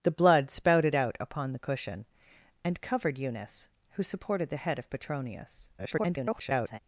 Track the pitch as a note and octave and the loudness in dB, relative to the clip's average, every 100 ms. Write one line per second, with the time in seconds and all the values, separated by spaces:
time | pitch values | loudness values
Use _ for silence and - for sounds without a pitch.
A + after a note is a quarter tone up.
0 | F3 D#3 F3 D#3+ C#3 - F3 E3+ D#3 C#3+ | 0 6 8 8 4 0 4 6 6 2
1 | A#2+ - - D3+ C3+ C3 - C#3 - F#2+ | 0 -2 -8 -6 -6 -6 -4 -4 -6 -8
2 | A2 _ _ - _ _ F3 F3 - B3 | -12 _ _ -20 _ _ -4 -4 -2 -2
3 | E3+ C3 C3 A#2 G#2 - - _ _ - | -2 -2 -6 -6 -6 -6 -6 _ _ -6
4 | F#3+ F#3+ - G3 D#3 D3 F3 C3 - C3 | -4 -4 -4 -2 -2 -2 -2 -4 -4 -10
5 | - C#3+ B2+ G2 - - - - G3 - | -4 -4 -4 -8 -10 -10 -12 -12 -4 0
6 | G3+ E3+ B2 - - C3 A2+ - | 0 0 -2 -4 0 0 0 -6